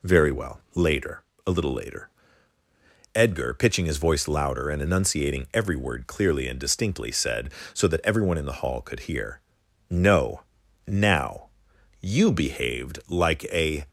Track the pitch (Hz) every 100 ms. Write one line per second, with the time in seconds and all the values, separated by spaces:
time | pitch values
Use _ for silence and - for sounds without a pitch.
0 | 90 90 76 64 64 - _ - 82 69
1 | - - _ _ - 90 73 62 - -
2 | - _ _ _ _ _ _ _ _ _
3 | _ 110 117 85 62 - 117 - 85 71
4 | 82 73 - 73 71 64 69 73 76 92
5 | 98 78 71 69 65 110 101 73 64 60
6 | 60 - 98 71 64 64 69 - 110 90
7 | 55 - - 57 65 - - - 95 78
8 | - 107 95 82 71 - 64 62 - -
9 | - 62 52 - _ _ _ _ _ 87
10 | 98 90 58 - _ _ _ _ - 98
11 | 104 82 65 - - _ _ _ _ _
12 | 92 123 214 87 69 69 60 60 65 76
13 | - 87 82 78 - 87 80 76 71